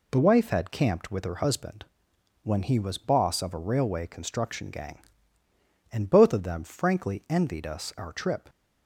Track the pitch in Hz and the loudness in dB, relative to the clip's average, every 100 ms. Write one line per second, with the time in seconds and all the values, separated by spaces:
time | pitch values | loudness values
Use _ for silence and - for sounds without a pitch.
0 | _ 131 165 240 226 95 82 - 131 87 | _ 4 6 6 4 -2 -2 0 0 0
1 | - 95 95 87 143 139 - - - _ | -4 -6 -6 -2 -2 -2 -6 -16 -20 _
2 | _ _ _ _ - 101 92 123 98 - | _ _ _ _ -2 -2 2 0 0 -6
3 | - 139 90 - 92 87 87 131 123 85 | 2 2 2 0 -6 -6 -2 0 0 -2
4 | 85 - 87 - 113 - 101 - 73 - | -6 -10 -8 -6 -6 -6 -10 -10 -12 -14
5 | - _ _ _ _ _ _ _ _ 113 | -20 _ _ _ _ _ _ _ _ -6
6 | 101 190 226 104 90 85 - - 180 185 | 4 8 8 4 -2 -8 -10 -2 0 0
7 | 98 98 - 165 165 80 78 78 - - | -2 -6 -2 0 0 -2 -6 -8 -10 -10
8 | 85 - 185 135 - _ _ _ | -12 -6 -4 -4 -8 _ _ _